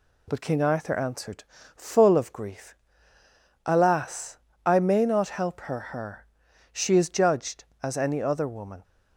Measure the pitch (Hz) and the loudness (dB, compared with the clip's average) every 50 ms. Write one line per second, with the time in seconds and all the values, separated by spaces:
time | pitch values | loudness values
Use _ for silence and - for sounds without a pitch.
0 | _ _ _ _ _ - 147 139 - - 160 147 147 147 156 160 - - 139 101 | _ _ _ _ _ -8 -8 -8 -4 -2 -2 0 2 0 0 -2 -2 -4 -4 -4
1 | 135 127 123 - - - 101 - - _ _ - - - _ - - - - 226 | -4 -6 -6 -10 -12 -14 -14 -16 -18 _ _ -20 -20 -20 _ -20 -18 0 6 6
2 | 220 208 180 151 120 - - - 110 101 95 - - - - _ _ _ _ _ | 8 8 6 4 2 -2 -10 -10 -10 -10 -12 -14 -20 -20 -20 _ _ _ _ _
3 | _ _ _ _ _ _ _ _ _ _ _ _ _ - 165 170 175 180 180 156 | _ _ _ _ _ _ _ _ _ _ _ _ _ 0 2 4 4 4 2 0
4 | 131 - - - - - - _ _ _ _ _ _ 175 175 185 185 185 196 214 | -2 -8 -12 -14 -14 -16 -18 _ _ _ _ _ _ 2 2 4 4 4 2 2
5 | 233 233 220 208 196 - - - 180 180 - - - - 135 120 - - - 123 | 2 2 0 0 -2 -2 -4 -4 -6 -6 -6 -10 -10 -8 -8 -8 -8 -10 -10 -10
6 | 110 104 98 - _ _ _ _ _ _ _ _ _ _ _ - - - 190 180 | -10 -10 -12 -16 _ _ _ _ _ _ _ _ _ _ _ -8 0 4 4 4
7 | 175 - - - 185 180 156 123 - - - - _ _ _ _ - 135 131 139 | 4 2 0 2 2 2 2 0 -4 -10 -14 -14 _ _ _ _ -8 -6 -4 -2
8 | 135 143 147 147 113 135 147 151 151 131 117 110 104 98 98 90 _ _ _ _ | -2 -2 -2 -2 -2 -2 -2 -2 -4 -6 -6 -12 -14 -14 -16 -18 _ _ _ _
9 | _ _ _ | _ _ _